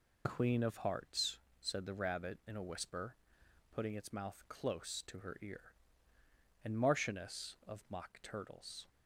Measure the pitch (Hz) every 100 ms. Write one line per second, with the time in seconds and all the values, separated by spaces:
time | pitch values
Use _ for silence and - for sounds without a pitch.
0 | _ _ - - 123 120 117 - 101 -
1 | - - - - - - - 98 92 98
2 | 92 90 90 95 - 104 90 82 - 90
3 | 107 - - - - - _ - 110 107
4 | - 107 98 - - - 131 85 - -
5 | - 92 92 - 104 - - _ _ _
6 | - - - - _ _ 110 110 127 147
7 | - 98 92 - - - - 107 - 92
8 | - - - 107 92 - - - - _